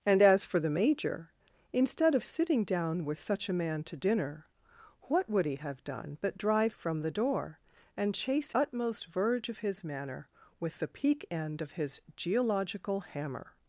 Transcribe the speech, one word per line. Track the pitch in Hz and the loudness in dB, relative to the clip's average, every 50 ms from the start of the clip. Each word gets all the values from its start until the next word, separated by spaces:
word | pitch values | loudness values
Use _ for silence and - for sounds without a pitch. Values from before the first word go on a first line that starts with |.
| _ | _
And | 208 196 190 | 4 6 8
as | 202 196 190 190 - | 10 8 8 6 2
for | - - 170 | 0 0 2
the | 151 156 | 2 2
Major, | 147 160 208 285 294 - - 156 - - 165 - _ _ _ _ _ _ _ _ | 2 2 4 2 2 2 0 -4 -4 -4 -8 -16 _ _ _ _ _ _ _ _
instead | - 254 262 - - - 320 320 294 | 2 2 2 2 2 2 4 4 4
of | 247 - | 2 -2
sitting | - - - 330 - 311 240 208 | -2 -2 -2 0 2 2 2 2
down | - 190 175 170 160 160 180 156 | 2 0 0 2 0 0 -2 -2
with | 143 151 - | -4 -4 -6
such | - - 208 - - - | -2 -4 -4 -4 -2 -2
a | 180 | -2
man | 175 170 160 156 151 156 | 0 0 0 -2 -4 -4
to | - - | -8 -10
dinner, | 139 - 185 226 214 147 143 151 156 - _ _ _ _ _ - - - - _ _ - | -2 0 0 2 2 0 -4 -6 -10 -18 _ _ _ _ _ -20 -20 -20 -20 _ _ -4
what | - 269 359 381 - | 0 0 0 0 2
would | 208 202 165 | 0 2 2
he | 151 135 | 2 -2
have | 139 151 151 135 - _ | -4 -4 -8 -8 -6 _
done | - 131 113 - 143 143 - | -8 -8 -8 -8 -10 -8 -4
but | - 196 - | -4 -4 -4
drive | - - 208 214 214 220 226 | 0 0 2 4 4 2 2
from | - - - 170 160 156 | -2 -4 -4 -2 -2 -2
the | 151 160 | -2 -2
door, | - 208 226 277 262 156 139 151 156 _ _ _ _ _ - _ _ | -2 0 0 0 0 -2 -4 -6 -12 _ _ _ _ _ -20 _ _
and | - 202 202 196 | -2 -2 -2 -2
chase | - - - 262 302 285 - - | -2 -2 0 0 -2 -2 0 2
utmost | 254 285 - - 240 240 233 226 - - | 2 2 2 -2 -2 -2 -2 -2 -4 -12
verge | - - 185 202 226 247 247 220 - | -6 -2 0 2 2 0 0 -2 -6
of | 220 - | -8 -4
his | - 208 190 - - | -4 -4 -4 -4 -6
manor | 156 143 135 143 135 131 147 147 _ _ _ - _ _ _ | -6 -6 -4 -6 -6 -8 -10 -12 _ _ _ -20 _ _ _
with | 170 160 - - | -6 -6 -2 -4
the | 160 | -6
peak | - - - - 285 294 294 - _ | -6 -4 -2 0 0 0 0 -2 _
end | 170 160 156 156 156 151 | -4 -4 -2 -4 -4 -6
of | 160 143 | -8 -8
his | - 175 151 139 - - _ - - | -4 -4 -4 -4 -4 -12 _ -18 -12
"geological | - - 170 196 240 254 226 208 196 196 190 - 185 - - 196 196 | -6 -2 0 0 0 2 2 0 0 -2 -4 -6 -8 -4 -4 -4 -4
hammer?" | 185 - - 143 147 143 127 - - - _ _ _ | -4 -6 -8 -6 -6 -4 -6 -8 -10 -14 _ _ _